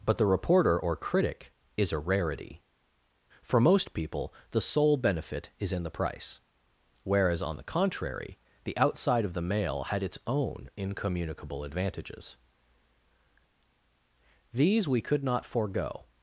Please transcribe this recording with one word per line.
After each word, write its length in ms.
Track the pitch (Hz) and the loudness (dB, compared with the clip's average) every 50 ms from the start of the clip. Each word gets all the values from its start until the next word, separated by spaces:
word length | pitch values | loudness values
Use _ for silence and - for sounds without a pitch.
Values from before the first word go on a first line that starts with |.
| - | 0
But 120 | - - | 0 2
the 80 | - 113 | 4 4
reporter 540 | 101 95 90 - - 175 185 156 98 85 82 | 4 4 2 4 4 4 6 6 4 4 2
or 160 | - 87 82 | 2 -2 -2
critic 580 | - - - - 190 147 78 - _ - - _ _ _ _ _ | -2 -2 -2 0 0 0 0 -2 _ -16 -20 _ _ _ _ _
is 160 | - 104 - 82 | 0 0 0 0
a 60 | 76 | -4
rarity. 600 | 76 87 95 98 87 78 71 - - - - - _ _ _ _ _ _ _ _ _ _ _ _ _ _ _ _ | 0 0 0 2 2 0 -2 -4 -8 -12 -14 -18 _ _ _ _ _ _ _ _ _ _ _ _ _ _ _ _
For 180 | - - - 117 | -4 2 4 6
most 340 | 117 151 196 196 - - _ | 6 6 6 4 2 -2 _
people, 400 | - 80 76 - 76 67 - - - - _ | -6 -6 -4 -4 -4 -4 -6 -8 -18 -20 _
the 100 | - 113 | -2 0
sole 360 | - - - - 151 151 151 | 2 2 2 4 4 4 4
benefit 520 | 131 120 107 92 80 78 - 78 71 - - _ _ | 4 2 0 0 0 -4 -6 -8 -8 -8 -10 _ _
is 140 | 104 87 92 | -4 -2 -2
in 100 | 90 87 | -2 -4
the 80 | 80 | -6
price. 480 | - - 95 76 - - - - - - _ _ _ _ _ _ _ _ _ _ _ - _ | -4 -2 -4 -4 -2 -4 -6 -6 -6 -10 _ _ _ _ _ _ _ _ _ _ _ -12 _
Whereas, 380 | 92 98 101 95 90 85 82 | 2 2 4 4 4 2 0
on 160 | 82 73 78 | -2 -4 -6
the 80 | - - | -6 -10
contrary, 760 | - - 160 190 196 - - - 69 62 50 50 - - _ _ _ _ _ _ | -4 0 0 0 0 0 -4 -6 -6 -6 -8 -10 -10 -12 _ _ _ _ _ _
the 120 | - - | -8 0
outside 480 | - 127 147 - - - 143 123 120 104 | 2 2 2 2 2 2 4 4 2 2
of 80 | 95 87 | 0 -2
the 80 | 90 | -2
mail 440 | 85 90 101 107 98 76 69 69 67 | -2 0 0 0 0 0 -2 -4 -4
had 180 | - 104 98 95 | -4 -2 -2 -2
its 160 | 92 - - _ | -4 -6 -6 _
own 420 | - 131 147 135 85 - - - - _ | -2 -2 0 0 -2 -4 -8 -12 -14 _
incommunicable 840 | - 95 95 98 - - 95 90 87 85 78 76 - - 73 71 69 73 | -6 -4 -4 -4 -2 -2 -2 -2 0 -2 -4 -4 -8 -8 -8 -6 -6 -6
advantages. 760 | 73 73 87 95 98 - - - - - - - - - _ _ _ _ _ _ _ _ _ _ _ _ _ _ _ _ _ _ _ _ _ _ _ _ _ _ _ _ _ _ _ _ _ _ _ _ _ _ _ _ _ _ _ - | -4 -4 -2 -2 -2 -4 -6 -12 -12 -12 -10 -10 -12 -12 _ _ _ _ _ _ _ _ _ _ _ _ _ _ _ _ _ _ _ _ _ _ _ _ _ _ _ _ _ _ _ _ _ _ _ _ _ _ _ _ _ _ _ 0
These 340 | 120 143 185 214 226 190 | 2 2 4 4 2 2
we 140 | 156 131 123 | 2 0 0
could 220 | - - 147 143 139 | 2 0 -2 0 0
not 220 | 131 123 - - | 0 -2 -2 -4
forego. 600 | - - 120 107 101 95 101 80 64 - - - _ _ _ | -2 -2 -2 -2 0 -2 -4 -4 -4 -6 -10 -14 _ _ _